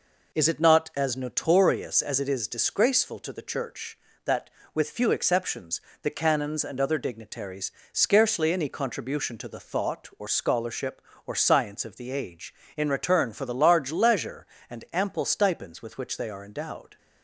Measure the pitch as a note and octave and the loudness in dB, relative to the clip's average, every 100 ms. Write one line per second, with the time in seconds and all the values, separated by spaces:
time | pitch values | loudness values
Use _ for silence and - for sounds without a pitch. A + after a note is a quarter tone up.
0 | _ _ _ D#3+ D#3 D#3 E3 D#3+ - - | _ _ _ 0 0 4 6 6 4 -2
1 | C3+ A#2+ B2+ - - F3+ F#3 A2+ E2+ - | -2 -2 -4 -2 4 6 6 2 0 -2
2 | - C#3 C#3 C3 G#2+ A#2 - - A#3+ B3+ | 0 -2 0 -2 -2 -4 -4 2 2 2
3 | - A2 - A#2 - C#3 A#2 - - - | -4 -8 -8 -10 -6 -6 -6 -10 -16 -16
4 | _ _ - B2+ - _ - D#3 D3+ - | _ _ -2 -2 -2 _ -6 -2 -2 0
5 | A#3+ D3+ - F#3 F#3 A#2 E2+ - _ - | 0 2 2 0 0 -8 -8 -10 _ -6
6 | D3+ - D#3+ D3+ D3 D3+ C#3+ C3 C3+ D3+ | -4 0 2 2 0 -4 -4 -2 0 0
7 | C3+ A2 G#2+ - G2+ F#2+ - _ - - | -2 -6 -12 -8 -8 -6 -10 _ -10 -2
8 | - G3+ A3 - D#3+ F#3 D3+ - C3 - | 4 4 4 2 0 0 -2 -2 -4 -4
9 | A#2+ D3 - A#2 A#2 G#2 - B2+ A2 E3 | -4 -4 -4 -8 -10 -12 -4 -2 -2 -4
10 | - - G#2 - - A#2+ A#2 - C3 - | -12 -12 -4 -2 2 0 0 -4 -6 -6
11 | _ - - A2+ - D3 A2 G2+ A2 - | _ -16 -6 -2 4 4 4 -6 -10 -8
12 | B2 C#3 G#2 E2+ - _ - - D3+ C#3 | -4 -4 -4 -8 -16 _ -14 -4 0 0
13 | - F3+ B2 G#2 B2 B2 D#3 E3+ C3+ E3 | 2 2 2 -4 -6 4 4 4 2 2
14 | A#3 G3+ A2+ D#2 - - - A#2 - F3 | 2 2 -2 -10 -18 -20 -12 -12 -4 -2
15 | G3 E3+ C#3 - G3+ - F2+ D#2+ A2+ - | -2 -2 -2 2 2 0 -8 -12 -12 -8
16 | B2 - A2+ G2 G2+ G#2 D#3 A#2 - - | -8 -4 -6 -6 -8 -8 -8 -10 -12 -20
17 | _ _ | _ _